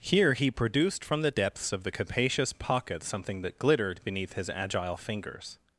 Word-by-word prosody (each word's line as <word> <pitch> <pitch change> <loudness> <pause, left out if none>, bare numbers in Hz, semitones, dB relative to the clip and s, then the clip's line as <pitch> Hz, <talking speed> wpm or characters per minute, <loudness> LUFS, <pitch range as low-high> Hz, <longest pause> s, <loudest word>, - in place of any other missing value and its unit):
Here 185 -6 +6
he 135 +1 +2
produced 140 - +1
from 150 0 0
the 150 - +4
depths 100 -6 0
of 95 -2 -5
the - - -3
capacious 130 +1 +1
pocket 125 0 -2
something 95 -2 -5
that 90 - -6
glittered 115 - +3
beneath 95 -3 -4
his 95 - -5
agile 95 -2 -2
fingers. 105 +2 -8
110 Hz, 175 wpm, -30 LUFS, 95-140 Hz, -, Here